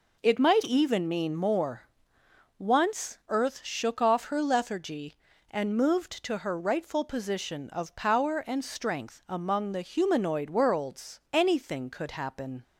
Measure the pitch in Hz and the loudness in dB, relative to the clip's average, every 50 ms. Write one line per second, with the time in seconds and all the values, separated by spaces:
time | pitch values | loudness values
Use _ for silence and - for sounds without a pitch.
0 | _ _ _ _ - 226 233 240 262 311 392 440 - - 247 269 302 269 233 190 | _ _ _ _ 2 2 4 6 6 6 6 4 4 2 2 2 4 4 2 0
1 | 170 165 170 170 165 156 156 165 180 208 214 190 160 139 123 120 - _ _ _ | 2 0 0 0 -2 -2 -2 0 0 2 2 2 0 0 -4 -10 -16 _ _ _
2 | _ _ _ _ _ _ _ _ _ _ _ _ 190 202 247 285 330 415 440 - | _ _ _ _ _ _ _ _ _ _ _ _ 2 4 4 4 4 2 0 -6
3 | - - - _ _ - 226 214 247 269 262 - - - - - - 226 233 - | -10 -10 -12 _ _ -2 0 0 0 0 -2 -8 -12 -10 -6 -2 -2 -2 0 2
4 | 240 226 226 240 - - 285 294 302 277 269 240 240 - 214 185 160 - 156 151 | 4 4 4 4 0 -2 -2 -2 2 2 2 2 0 -2 -8 -8 -6 -8 -10 -10
5 | 147 147 - _ _ _ _ _ _ _ - 208 208 208 208 226 254 294 339 370 | -10 -12 -16 _ _ _ _ _ _ _ -4 -2 -2 0 2 2 4 4 2 0
6 | 339 - - - - - 226 190 - 208 180 170 170 196 240 330 320 - - 302 | -2 -6 -14 -12 -6 -6 -6 -4 -2 -4 -4 -2 0 0 0 0 -2 -2 -4 -4
7 | 302 302 - 247 202 196 196 180 - - 165 147 139 - - 175 170 - _ - | -2 -2 -6 -6 -2 -2 -4 -4 -4 -8 -8 -8 -8 -6 -6 -6 -6 -6 _ -4
8 | - 214 220 240 277 302 311 311 - - 254 277 262 - - - - 226 175 143 | 0 2 2 2 2 0 -2 -4 -4 -4 -6 -6 -6 -6 -10 -6 -4 -4 -4 -4
9 | 110 - - - _ - 185 180 175 190 196 208 208 202 196 185 175 - - 302 | -6 -10 -16 -20 _ -8 -8 -6 -2 -2 -2 0 -2 -4 -4 -6 -8 -4 0 0
10 | 370 403 359 262 196 170 156 151 147 147 160 214 277 254 196 156 143 131 - - | 2 4 4 2 2 2 0 -2 -2 -2 0 2 4 4 2 0 -2 -6 -10 -12
11 | - - - - _ _ - 311 349 381 349 277 - - 160 135 127 131 - - | -18 -18 -18 -20 _ _ 2 4 4 4 2 2 0 -6 -6 -6 -6 -8 -8 -8
12 | 165 143 - 160 139 135 - - 135 131 131 127 123 _ _ | -8 -8 -6 -6 -6 -6 -6 -8 -8 -8 -8 -10 -12 _ _